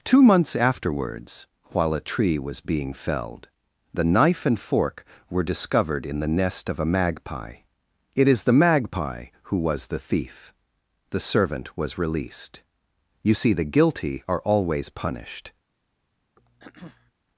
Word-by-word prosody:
Two 265 +2 +7
months 190 - +7
afterwards, 75 - -2 0.2
while 80 -1 +1
a 75 - -3
tree 75 - 0
was 70 +1 -8
being 70 -4 -4
felled, 65 - -6 0.5
the 85 - -1
knife 150 - +4
and 120 -7 +2
fork - - -2 0.2
were 90 +1 -1
discovered - - -1
in 75 +1 -5
the 75 - -3
nest 90 +4 -1
of - - -4
a 80 - 0
magpie. 85 -1 -3 0.6
It 135 0 +5
is 130 -5 +5
the 125 - +4
magpie 105 - +2 0.2
who 100 - -3
was 80 -5 -2
the - - -5
thief. - - -5 0.6
The - - -2
servant 65 - -1
was - - -5
released. 80 -7 -5 0.6
You 110 - +4
see 110 +1 +3
the 85 -3 -2
guilty 80 - +1
are - - -1
always 90 -9 0
punished." - - -9
85 Hz, 140 wpm, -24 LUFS, 75-125 Hz, 0.6 s, Two